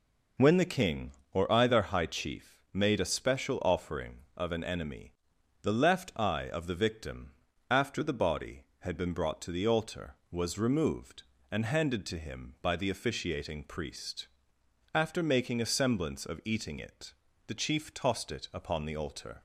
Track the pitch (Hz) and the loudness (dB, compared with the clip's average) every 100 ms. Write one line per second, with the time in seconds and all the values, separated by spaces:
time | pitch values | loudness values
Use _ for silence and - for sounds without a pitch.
0 | _ _ _ - 139 180 180 - 95 69 | _ _ _ 6 8 8 4 2 2 2
1 | 65 - _ 95 95 110 123 120 95 92 | -6 -14 _ 0 4 6 6 6 4 0
2 | 82 - - 62 - _ _ 95 101 104 | 0 -4 -6 -8 -12 _ _ 2 4 4
3 | 85 - 127 135 - 123 90 87 - 71 | 2 0 0 0 -2 0 2 2 0 -8
4 | 62 60 - - 87 85 - 90 78 60 | -8 -14 -18 -8 -4 -2 -2 -4 -4 -8
5 | 50 _ _ _ _ _ 101 110 160 185 | -16 _ _ _ _ _ 0 4 4 2
6 | - - 104 76 65 85 85 87 110 - | -4 -2 0 0 -4 -6 -4 0 0 0
7 | 76 62 64 _ _ _ _ 131 139 - | -10 -10 -14 _ _ _ _ 2 2 -2
8 | 131 127 90 73 57 64 _ _ 92 82 | -4 2 2 2 -4 -14 _ _ -8 -4
9 | 90 85 80 - - 87 107 113 107 - | -2 0 -2 -2 -6 0 2 2 0 -12
10 | 50 - _ - 87 98 117 147 139 64 | -14 -18 _ -4 -2 0 2 4 2 0
11 | 58 - _ _ _ 107 113 156 156 117 | -8 -20 _ _ _ -4 0 0 0 -2
12 | - 85 80 64 64 - 90 87 98 90 | -4 -8 -8 -10 -12 -2 0 2 0 0
13 | 120 107 87 73 73 76 71 - 71 - | -2 -2 -2 -2 -4 -10 -8 -8 -8 -8
14 | - - - _ _ _ _ _ _ 160 | -10 -10 -14 _ _ _ _ _ _ -2
15 | 160 175 160 131 123 120 113 - 131 107 | 0 -2 2 2 2 -2 0 2 2 2
16 | 80 69 - 82 110 110 - 69 52 _ | -2 -6 -8 -8 -2 -4 -4 -10 -12 _
17 | - _ _ _ - 113 - 156 - - | -18 _ _ _ -12 -4 0 -2 -4 0
18 | 131 113 - 71 - 92 - 82 76 76 | 0 0 -6 -8 -8 -10 -2 -2 -2 -4
19 | 73 - 55 - | -4 -6 -14 -14